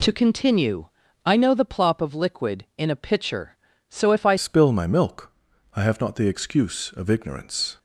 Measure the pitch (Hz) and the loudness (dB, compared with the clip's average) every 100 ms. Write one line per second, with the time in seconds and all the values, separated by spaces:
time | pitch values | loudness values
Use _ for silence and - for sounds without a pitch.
0 | - - 233 - 269 214 123 92 80 _ | -2 2 0 2 0 2 0 -2 -8 _
1 | _ _ 170 214 254 254 262 - 175 160 | _ _ 0 2 4 2 0 0 0 0
2 | 156 151 175 - 117 98 - - 156 143 | -4 -2 -4 -2 -4 -4 -10 -6 -4 -4
3 | - 208 - 104 85 _ _ _ _ - | -2 -4 -2 -8 -10 _ _ _ _ 0
4 | 208 214 202 190 - 160 147 107 85 147 | 2 4 2 0 2 4 4 4 0 0
5 | 160 - - _ _ _ _ - 107 110 | 0 -4 -20 _ _ _ _ -2 -2 0
6 | 113 - 104 95 - 151 107 - - - | -4 -2 -2 -2 -2 0 0 -4 -12 -8
7 | 92 113 - 65 - - - - | -2 -2 -2 -14 -10 -8 -8 -8